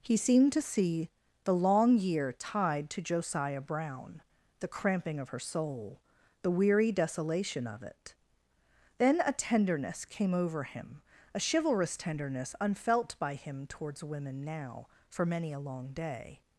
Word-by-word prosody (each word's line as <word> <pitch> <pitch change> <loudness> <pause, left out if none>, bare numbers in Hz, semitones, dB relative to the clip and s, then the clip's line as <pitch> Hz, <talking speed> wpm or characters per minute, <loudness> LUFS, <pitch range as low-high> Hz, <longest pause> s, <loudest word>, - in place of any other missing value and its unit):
He 230 -3 +3
seemed 255 +6 +7
to 310 - +3
see 170 - 0 0.3
the 190 - +3
long 205 +7 +7
year 160 - 0
tied 150 - -2
to 200 - -5
Josiah 160 -5 -2
Brown, 150 -1 -7 0.4
the - - -5
cramping 175 -6 -1
of 130 - -9
her 125 - -7
soul, 130 - -5 0.4
the 180 - +1
weary 205 +5 +5
desolation 165 - -1
of 105 -2 -10
it. - - -15 0.8
Then 270 +7 +6
a 285 - +3
tenderness 195 - +1
came 195 -4 -1
over 170 -5 -1
him, - - -13 0.3
a - - -3
chivalrous 290 - +2
tenderness 140 -5 -5
unfelt 230 +4 +1
by 140 - -3
him 140 -1 -10
towards 150 +2 -9
women 140 -2 -8
now 150 -6 -9 0.2
for 180 - -1
many 170 -2 -2
a 140 - -7
long 130 -1 -9
day. 160 0 -8
165 Hz, 150 wpm, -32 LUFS, 140-200 Hz, 0.8 s, seemed